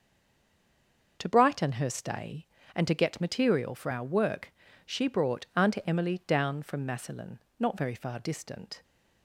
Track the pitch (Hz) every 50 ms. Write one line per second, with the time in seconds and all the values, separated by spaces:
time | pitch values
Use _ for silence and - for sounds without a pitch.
0 | _ _ _ _ _ _ _ _ _ _ _ _ _ _ _ _ _ _ _ _
1 | _ _ _ _ - 180 - 233 247 285 285 - 170 139 123 113 143 123 - -
2 | - - 117 - 110 113 123 151 - _ _ _ - - - - 170 - 165 -
3 | 170 156 - - 175 170 - - 262 254 190 139 120 120 123 - - 147 127 120
4 | 123 131 165 208 220 151 113 - - - _ _ - - - - _ - - -
5 | 254 269 - 196 156 127 120 - - _ _ 175 190 208 208 208 - 175 165 175
6 | 175 175 180 185 _ - 160 143 143 139 139 147 151 - - 143 135 131 127 120
7 | - - 135 123 117 - 123 - _ _ _ _ 233 233 - - 143 127 120 -
8 | - 127 120 117 - 160 156 - - - - - - - - - _ _ _ _
9 | _ _ _ _